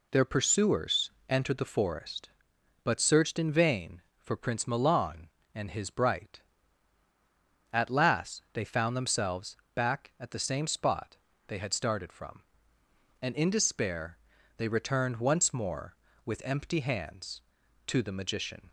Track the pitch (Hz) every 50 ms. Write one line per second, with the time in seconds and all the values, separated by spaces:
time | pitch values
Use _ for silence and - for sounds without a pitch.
0 | _ _ - 135 135 - - 135 - - - 196 208 208 135 82 78 - - -
1 | - - _ _ _ - 131 131 127 - 135 - 123 - - - 104 87 80 78
2 | - - - - - _ _ _ _ _ _ _ _ _ _ _ _ 120 113 -
3 | - - 156 151 160 - - - 160 160 143 160 170 160 127 95 82 92 87 90
4 | _ _ _ _ _ - 117 - - 131 117 107 - - 120 120 127 151 170 147
5 | 98 80 82 80 - - _ _ _ _ _ 110 104 98 - 117 98 - _ -
6 | 123 104 101 78 - - - - _ _ _ _ _ _ _ _ _ _ _ _
7 | _ _ _ _ _ _ _ _ _ _ _ _ _ _ - 113 117 - 123 139
8 | 160 170 127 87 90 - - - _ _ _ 117 104 - - 123 113 117 123 127
9 | 127 - - - 104 92 90 92 101 - - _ _ _ _ 120 120 120 135 -
10 | - - _ _ 135 - - 113 - - 131 139 156 156 - - - 143 98 80
11 | - _ - _ _ _ _ _ _ - 110 95 98 98 - - - 120 110 101
12 | 90 - - - 78 76 73 - _ _ _ _ _ _ _ _ _ _ _ _
13 | _ _ _ _ - 127 - 143 156 185 196 220 - - - - 117 95 85 82
14 | 80 82 85 _ _ _ _ _ _ _ _ - 117 110 113 110 - - 135 131
15 | 127 127 120 110 117 131 156 175 - - - 123 107 90 82 71 - 90 _ _
16 | _ _ _ _ _ 113 107 - - 131 139 147 - - - 165 120 139 127 98
17 | 78 - 95 98 - - - - _ _ _ _ _ _ _ _ _ - - 131
18 | 110 104 95 92 98 - - 95 - - - - - -